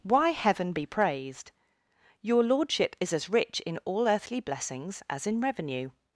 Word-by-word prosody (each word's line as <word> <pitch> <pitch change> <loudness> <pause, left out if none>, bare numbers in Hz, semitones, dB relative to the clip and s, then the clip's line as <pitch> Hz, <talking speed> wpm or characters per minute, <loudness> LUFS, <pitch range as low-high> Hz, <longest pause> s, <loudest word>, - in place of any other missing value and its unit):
"Why, 270 +11 +5
heaven 190 - +1
be 155 -2 -4
praised, 135 -11 -1 0.7
your 235 +2 +5
lordship 305 - +2
is 180 -1 -2
as 160 +1 -1
rich 230 +2 +2
in 165 - -5
all 220 +6 0
earthly 210 +4 +1
blessings 140 - -6
as 140 +6 -5
in 220 +2 0
revenue. 145 - -3
200 Hz, 155 wpm, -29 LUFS, 155-235 Hz, 0.7 s, Why